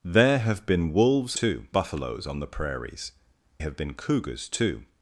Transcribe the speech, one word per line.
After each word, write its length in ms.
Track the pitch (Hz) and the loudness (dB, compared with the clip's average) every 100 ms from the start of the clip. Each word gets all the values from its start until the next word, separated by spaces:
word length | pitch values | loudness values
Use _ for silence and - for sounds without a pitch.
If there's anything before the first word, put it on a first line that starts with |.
"There 340 | 87 92 127 139 | 4 6 6 4
have 260 | 113 104 | 0 -2
been 280 | - 90 82 | 2 2 4
wolves 420 | 82 120 139 123 | 4 6 4 0
too 340 | - 113 64 55 | -2 -2 -2 0
buffaloes 520 | 95 - 76 64 60 | -2 0 -6 -6 -8
on 140 | 71 71 | -8 -8
the 80 | 73 | -8
prairies; 640 | - 76 65 60 - - _ _ _ _ _ | -6 -6 -6 -10 -12 -14 _ _ _ _ _
have 180 | 80 69 | -8 -6
been 160 | 73 | -8
cougars 560 | 67 - 147 - 58 - | -6 -2 -2 -2 -10 -10
too." 340 | - 113 57 - _ | -2 -2 -2 -14 _